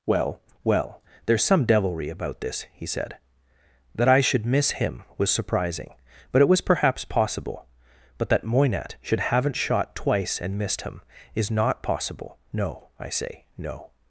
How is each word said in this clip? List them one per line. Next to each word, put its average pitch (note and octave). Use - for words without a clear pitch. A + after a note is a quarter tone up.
Well, D#2+
well, G2+
there's A2+
some F3
devilry F#2
about E2
this," -
he -
said." -
That A#2+
I C3
should A#2
miss C3
him D#2+
was G2
surprising, F2+
but C3+
it C#3+
was F3+
perhaps -
possible; -
but -
that -
Moynat A#2
should -
haven't B2+
shot -
twice G2+
and G2
missed G2+
him -
is A2
not A2
possible, -
no, -
I -
say, -
no." D2